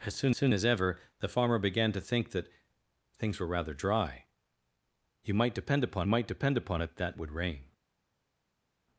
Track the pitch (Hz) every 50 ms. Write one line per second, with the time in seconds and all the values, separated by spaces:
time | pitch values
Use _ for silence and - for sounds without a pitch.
0 | - 107 - - - 135 123 - 143 135 113 95 98 120 120 95 92 92 85 -
1 | - _ _ _ - 101 - 123 123 120 120 110 95 101 92 113 113 110 90 98
2 | 87 - 123 120 110 - - 92 85 - - _ _ _ _ _ _ _ _ _
3 | _ _ _ _ 117 107 95 - 92 82 87 87 82 82 - 73 - 95 104 113
4 | 95 71 69 - - _ _ _ _ _ _ _ _ _ _ _ _ _ _ _
5 | _ _ _ _ _ - 101 104 120 123 - - - - 139 143 131 - - 98
6 | 85 98 110 120 117 - - - - 139 139 120 - - 92 82 85 80 _ -
7 | 90 87 - - 82 76 71 82 87 87 78 69 67 - _ _ _ _ _ _
8 | _ _ _ _ _ _ _ _ _ _ _ _ _ _ _ _ _ _ _